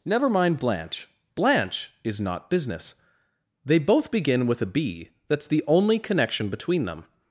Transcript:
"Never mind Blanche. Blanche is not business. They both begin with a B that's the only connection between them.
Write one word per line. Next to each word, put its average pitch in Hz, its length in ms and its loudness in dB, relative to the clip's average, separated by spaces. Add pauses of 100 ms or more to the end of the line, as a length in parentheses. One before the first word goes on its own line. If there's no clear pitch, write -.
"Never 247 260 2
mind 180 300 2
Blanche. 98 480 -4 (280)
Blanche 185 560 0 (120)
is 107 160 -4
not 92 300 -4
business. 135 460 -4 (680)
They 156 160 2
both 202 320 2
begin 135 360 2
with 120 140 0
a 110 40 0
B 95 440 -6 (180)
that's 147 200 -2
the 151 200 0
only 208 320 4
connection 127 500 -2
between 139 360 -2
them. 85 200 -10 (240)